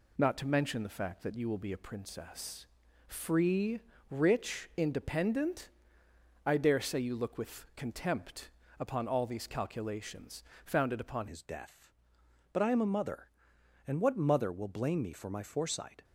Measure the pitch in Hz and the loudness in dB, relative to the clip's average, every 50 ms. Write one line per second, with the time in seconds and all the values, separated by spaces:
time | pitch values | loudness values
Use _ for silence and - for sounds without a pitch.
0 | _ _ - - 143 131 120 - 135 139 143 143 143 - - 120 107 101 - - | _ _ 2 4 4 4 4 2 0 2 4 4 2 2 -2 -4 -4 -4 -4 -4
1 | 101 90 92 - - 101 101 120 120 113 110 98 101 101 95 - - - 110 101 | -4 -4 -4 -4 -6 -6 -4 -2 -2 -2 -2 -2 -2 -4 -6 -6 -6 -10 -10 -10
2 | 95 - - 87 82 - - - - - - - - _ _ _ _ - _ _ | -10 -10 -12 -12 -12 -12 -12 -12 -10 -10 -12 -14 -18 _ _ _ _ -20 _ _
3 | - - - - - - 165 165 175 175 185 190 202 220 233 220 - - - - | -18 -14 -12 -10 -2 2 4 4 6 4 4 2 2 0 -2 -6 -8 -16 -20 -20
4 | - _ 143 135 151 175 226 247 - - - - - - - - 165 151 135 139 | -12 _ 0 4 6 6 6 4 2 -6 -8 -8 -10 -8 -2 0 0 2 0 -2
5 | - - - 156 175 214 226 269 294 339 370 - - - _ _ _ - _ - | -4 -2 -2 0 0 2 2 2 0 0 -2 -6 -12 -18 _ _ _ -20 _ -20
6 | _ _ _ - _ - _ - _ 139 151 147 139 151 143 131 - - - 139 | _ _ _ -20 _ -20 _ -4 _ 2 2 6 6 6 6 6 2 0 0 0
7 | 123 123 123 113 117 110 - - 110 - - - - - _ - 139 120 - - | 0 0 0 -2 -2 -2 -2 -6 -6 -6 -8 -18 -18 -18 _ -8 -8 -6 -6 -4
8 | - 180 160 107 95 - - - - - - _ _ - - - 131 - 139 123 | -2 -2 -2 -2 -4 -10 -14 -14 -16 -16 -20 _ _ -20 -10 -10 -8 -4 -2 -2
9 | 117 104 131 127 123 113 120 110 - - - 135 101 95 - 120 110 110 104 107 | 0 2 2 2 2 0 -2 -6 -6 -6 -4 -4 -4 -4 -4 -6 -4 -4 -4 -4
10 | - - - - - - - - - - - - - - - 156 139 127 123 113 | -6 -10 -12 -14 -14 -14 -16 -16 -16 -20 -20 -20 -8 0 2 2 2 2 0 -4
11 | - - - 120 104 - 80 - - - 80 71 67 - - - - - _ _ | -6 -6 -4 -6 -4 -6 -10 -14 -10 -10 -10 -10 -10 -14 -18 -20 -20 -20 _ _
12 | _ _ _ _ _ _ _ _ _ _ _ 185 202 226 247 233 220 202 196 208 | _ _ _ _ _ _ _ _ _ _ _ 0 2 2 2 2 2 2 0 0
13 | 202 - - - - _ _ _ _ _ _ _ _ _ _ _ _ - 135 160 | -2 -4 -6 -8 -12 _ _ _ _ _ _ _ _ _ _ _ _ -4 0 4
14 | 208 269 269 220 151 147 147 135 110 95 87 92 104 101 92 107 120 143 175 170 | 4 2 4 4 4 6 6 6 4 0 -2 -4 -6 -6 -2 -2 0 0 0 0
15 | 117 87 80 - - 95 98 104 101 - - 143 165 165 - - - - - - | -2 -4 -6 -8 -8 -6 -6 -6 -6 -4 -2 -2 -2 -2 -4 -6 -8 -12 -14 -20
16 | - _ | -20 _